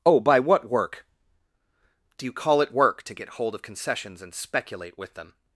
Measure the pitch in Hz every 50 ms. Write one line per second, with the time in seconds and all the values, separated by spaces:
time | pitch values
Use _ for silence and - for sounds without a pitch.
0 | _ 170 165 127 110 143 139 127 127 156 190 - - - 123 113 95 - - -
1 | _ _ _ _ _ _ _ _ _ _ _ _ _ _ _ _ _ _ _ _
2 | _ _ _ - 135 123 - - - 156 151 147 147 - 117 131 139 113 - -
3 | - - 107 - - - - - 120 113 107 101 - - 104 - - 147 120 -
4 | - 101 92 87 95 90 - - - - - 131 - - - 92 87 87 _ -
5 | 95 - _ 90 82 82 _ _ _ _ _